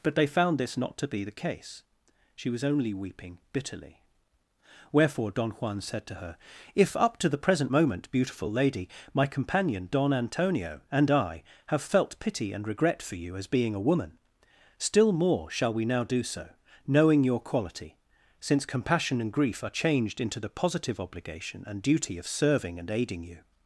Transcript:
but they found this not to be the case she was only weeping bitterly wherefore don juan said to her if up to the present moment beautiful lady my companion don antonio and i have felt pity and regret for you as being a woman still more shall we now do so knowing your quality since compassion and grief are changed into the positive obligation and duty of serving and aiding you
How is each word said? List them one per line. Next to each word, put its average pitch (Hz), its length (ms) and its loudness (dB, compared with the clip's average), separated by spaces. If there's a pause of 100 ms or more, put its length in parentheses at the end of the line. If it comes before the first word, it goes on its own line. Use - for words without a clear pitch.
but 147 120 -2
they 156 120 4
found 175 300 2
this 123 200 -4
not 123 200 -4
to 147 100 -4
be 101 160 -6
the 104 160 -12
case - 440 -8 (520)
she - 140 -6
was 120 140 -4
only 139 300 0
weeping 92 440 -10 (160)
bitterly 76 480 -8 (920)
wherefore 147 400 2
don 113 200 -2
juan 104 280 -4
said - 280 -8
to - 80 -12
her 85 220 -12 (380)
if 196 220 4
up 226 220 2
to 170 100 2
the 143 80 0
present 143 340 2
moment 127 440 2
beautiful 127 400 0
lady 120 380 0 (240)
my 139 140 2
companion 135 640 -2
don 139 220 2
antonio 120 680 -2 (100)
and 139 200 4
i 90 320 2 (260)
have 151 120 0
felt - 380 0
pity 104 340 -4
and 101 140 -6
regret 120 340 0
for - 140 -10
you 87 220 -8
as 98 100 -8
being 117 280 0
a 98 60 -2
woman 117 380 0 (580)
still 214 360 4
more 156 360 2
shall 117 240 0
we 110 140 0
now 123 180 0
do 127 180 0
so - 280 -8 (360)
knowing 147 360 6
your 127 180 2
quality - 560 -4 (420)
since 143 280 2
compassion 135 520 0
and 110 140 -4
grief 139 300 0
are 107 80 -6
changed 135 500 0
into 113 180 -4
the 101 120 -8
positive 160 500 -2
obligation 87 680 -10
and 101 140 -8
duty 135 380 0
of - 80 -12
serving 113 520 0
and 87 120 -8
aiding 107 320 -2
you 85 160 -14 (260)